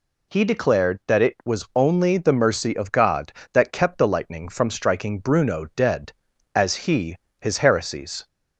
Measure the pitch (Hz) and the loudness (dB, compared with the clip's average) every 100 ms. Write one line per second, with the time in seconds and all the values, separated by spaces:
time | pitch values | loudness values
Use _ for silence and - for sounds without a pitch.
0 | _ _ _ 190 214 214 - 104 90 92 | _ _ _ -2 0 0 2 2 2 -2
1 | - 110 123 - 117 110 - 127 139 180 | 0 2 2 0 -6 -6 -4 0 2 2
2 | 180 185 170 131 113 107 117 - 101 127 | 2 2 2 2 2 0 -4 -6 -2 2
3 | 107 76 76 - - 127 120 - 175 - | 2 0 -8 -18 0 2 2 0 -2 2
4 | 117 87 - 82 90 - 120 - 107 92 | 0 0 -6 -12 -12 -4 -4 -2 -2 -2
5 | 107 101 127 160 135 80 80 - 123 73 | -4 -6 0 0 0 -4 -8 -2 -2 -2
6 | 73 _ _ _ _ 104 95 - - 147 | -10 _ _ _ _ 0 0 -2 -2 -2
7 | 82 87 _ _ 113 95 143 90 - 73 | -2 -10 _ _ -6 2 2 2 -4 -12
8 | 71 - - _ _ | -12 -16 -18 _ _